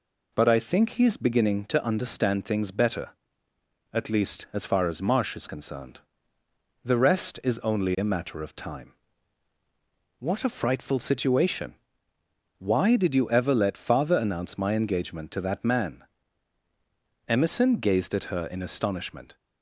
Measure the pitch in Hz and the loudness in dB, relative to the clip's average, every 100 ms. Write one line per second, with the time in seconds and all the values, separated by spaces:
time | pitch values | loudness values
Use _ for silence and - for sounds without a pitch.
0 | _ _ _ - 117 113 - 185 226 - | _ _ _ 2 4 4 4 2 2 4
1 | 240 - 123 117 107 101 101 - 113 110 | 2 4 2 4 2 0 0 -2 0 -2
2 | 123 - 104 98 - 107 101 101 120 - | -2 0 2 0 0 -2 -2 0 0 0
3 | - _ _ _ _ _ _ _ _ 113 | -10 _ _ _ _ _ _ _ _ -6
4 | 113 110 98 - - 104 - 95 90 82 | 0 0 0 -4 -6 -8 0 0 2 0
5 | 98 127 104 - - 76 - 71 65 - | 0 2 0 -6 -8 -8 -8 -8 -12 -18
6 | _ _ _ _ _ _ _ _ 120 120 | _ _ _ _ _ _ _ _ -2 2
7 | 131 180 - - 131 117 113 110 92 92 | 4 2 -2 -2 -4 -2 -2 0 0 0
8 | 104 92 - 78 78 - 82 71 64 _ | 0 -2 -4 -8 -10 -10 -10 -12 -16 _
9 | _ _ _ _ _ _ _ _ _ _ | _ _ _ _ _ _ _ _ _ _
10 | _ _ 135 208 247 - 120 131 - 135 | _ _ -4 -2 -2 -2 -2 -2 -2 -2
11 | - 135 135 127 180 - - - _ _ | 0 0 2 2 2 -2 -10 -14 _ _
12 | _ _ _ _ _ _ 95 117 196 240 | _ _ _ _ _ _ 0 2 4 4
13 | 180 131 123 120 127 127 101 - - 123 | 4 2 4 2 4 2 2 0 2 2
14 | 147 170 110 87 90 - 98 110 107 90 | 4 2 2 -2 -4 -2 0 0 0 0
15 | 90 82 80 98 92 101 117 123 92 67 | -2 -8 -8 -4 -4 -2 0 0 -2 -8
16 | - _ _ _ _ _ _ _ _ _ | -20 _ _ _ _ _ _ _ _ _
17 | _ _ - 117 160 - 254 214 104 92 | _ _ -2 0 2 2 2 2 2 2
18 | - 101 - 90 85 92 92 - 107 92 | 0 -4 -4 -6 -6 -6 -6 -4 -4 -4
19 | - 69 64 - _ _ | -8 -14 -20 -20 _ _